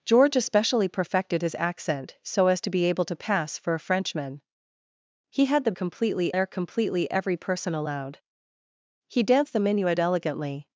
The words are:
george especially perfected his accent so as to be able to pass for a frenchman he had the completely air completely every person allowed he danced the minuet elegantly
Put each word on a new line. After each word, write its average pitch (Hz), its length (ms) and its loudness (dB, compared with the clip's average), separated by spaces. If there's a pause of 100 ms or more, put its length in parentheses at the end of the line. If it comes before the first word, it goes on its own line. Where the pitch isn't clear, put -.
george 269 300 6
especially 220 520 2
perfected 180 540 -2
his 170 140 -2
accent 170 640 -6
so - 260 2
as 185 140 2
to - 80 -6
be 175 160 0
able 175 200 2
to 170 100 -6
pass 170 420 -4
for - 160 -4
a 160 60 -2
frenchman 151 640 -4 (880)
he 277 160 2
had 277 180 0
the 226 80 0
completely 180 640 -2
air 185 160 0
completely 180 640 -2
every 185 260 -2
person 180 380 -4
allowed 143 440 -6 (880)
he - 140 0
danced 254 320 2
the 226 60 0
minuet 202 400 2
elegantly 151 680 -2 (100)